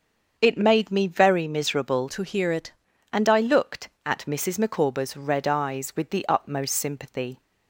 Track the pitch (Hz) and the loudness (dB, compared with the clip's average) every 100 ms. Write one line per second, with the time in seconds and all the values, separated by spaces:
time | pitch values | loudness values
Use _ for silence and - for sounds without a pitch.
0 | _ _ _ _ 226 - 208 220 214 196 | _ _ _ _ 2 6 4 4 2 -2
1 | 190 165 190 180 156 151 147 147 135 131 | -2 4 4 4 0 -2 -2 -2 0 -2
2 | 131 - 185 202 180 165 - _ _ _ | -2 -8 -4 -2 -2 -2 -6 _ _ _
3 | _ 208 220 220 233 285 - - - _ | _ 0 4 2 4 2 0 -10 -16 _
4 | 147 - - 143 - 180 220 - 143 131 | -6 -6 -4 -4 -4 -2 -2 0 0 0
5 | 135 143 139 143 147 147 139 135 135 - | -6 -8 -4 -2 0 -2 -2 -6 -6 -6
6 | 160 196 - - - 143 139 - 147 143 | -4 -4 0 -2 0 -6 -4 -4 -4 -8
7 | - - 127 131 _ _ | -10 -8 -8 -10 _ _